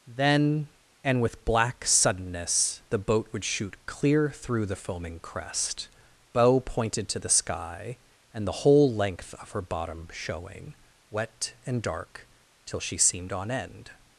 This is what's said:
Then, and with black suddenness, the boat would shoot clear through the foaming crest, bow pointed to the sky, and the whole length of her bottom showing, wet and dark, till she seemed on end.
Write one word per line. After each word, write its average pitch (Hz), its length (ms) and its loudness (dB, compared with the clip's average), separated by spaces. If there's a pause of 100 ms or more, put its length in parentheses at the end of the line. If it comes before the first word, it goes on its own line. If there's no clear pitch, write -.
Then, 147 600 4 (340)
and 127 180 4
with - 240 0
black 113 400 2
suddenness, 90 1040 2
the 117 80 0
boat 107 340 0
would 107 120 -6
shoot - 420 -6
clear 147 440 2
through 117 360 -2
the 95 100 -4
foaming 85 440 -8
crest, - 680 -6 (440)
bow 127 260 6
pointed 113 500 -4
to - 100 -4
the 98 100 -8
sky, 87 720 -2 (340)
and 107 140 -4
the - 160 -4
whole 143 300 8
length 101 400 -2
of - 180 -18
her 104 100 -4
bottom 82 500 -6
showing, 90 640 -10 (340)
wet - 460 -6 (100)
and 123 160 -2
dark, - 460 -8 (380)
till - 140 -8
she - 180 -6
seemed 92 340 0
on 98 180 -6
end. 101 420 -8 (260)